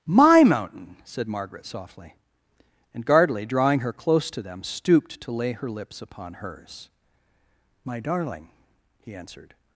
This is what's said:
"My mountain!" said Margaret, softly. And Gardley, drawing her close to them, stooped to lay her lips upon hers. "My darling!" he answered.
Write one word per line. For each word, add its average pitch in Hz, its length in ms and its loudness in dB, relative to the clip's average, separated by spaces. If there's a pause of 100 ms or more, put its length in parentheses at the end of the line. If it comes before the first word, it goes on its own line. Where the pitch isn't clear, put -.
"My 302 380 8
mountain!" 107 600 0
said 120 240 -8
Margaret, 101 380 -10
softly. 87 500 -16 (800)
And 117 120 -12
Gardley, 143 400 2
drawing 131 340 0
her 120 140 -6
close 160 380 -2
to - 100 -10
them, 92 220 -14
stooped - 580 0
to - 100 -14
lay 120 220 -6
her 120 160 -10
lips 107 320 -12
upon 90 340 -16
hers. - 540 -16 (960)
"My 123 140 -10
darling!" 117 500 -8 (500)
he 107 160 -16
answered. 85 400 -18 (200)